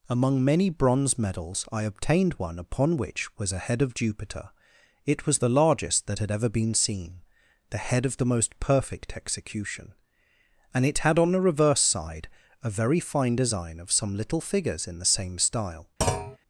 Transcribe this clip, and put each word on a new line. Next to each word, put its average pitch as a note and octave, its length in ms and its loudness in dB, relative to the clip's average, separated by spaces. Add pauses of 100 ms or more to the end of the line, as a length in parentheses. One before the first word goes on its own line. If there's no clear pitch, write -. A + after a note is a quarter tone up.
Among C3 340 2
many E3 260 4
bronze C3+ 480 2
medals, F#2+ 540 -4
I A2 120 -4
obtained D#3 560 2
one E2+ 200 -6
upon C#3+ 380 0
which - 400 -6
was F#2+ 160 -4
a F#2 60 -4
head A#2+ 220 -2
of B2+ 120 2
Jupiter. - 580 -4 (540)
It D3 200 -2
was D3 140 2
the B2 100 2
largest C#3 580 2
that G2+ 120 -4
had G#2 140 -2
ever G#2+ 180 0
been A2+ 240 0
seen; F2+ 480 -2 (480)
the A#2 80 -6
head B2+ 280 0
of B2+ 100 -2
the B2+ 100 0
most A#2+ 360 0
perfect - 560 0
execution; - 800 -8 (760)
and B2+ 120 4
it D3 140 2
had D#3+ 200 4
on F3 140 4
the F#3 80 2
reverse D3+ 400 4
side D#2+ 480 -2 (340)
a A#2+ 60 -2
very A2+ 320 2
fine B2+ 340 0
design F#2+ 420 -2
of F2 140 -10
some G2+ 240 -2
little A2 240 -2
figures C#3+ 480 -4
in E2+ 120 -12
the F2 60 -10
same F2+ 320 -2
style. F2 520 -4 (600)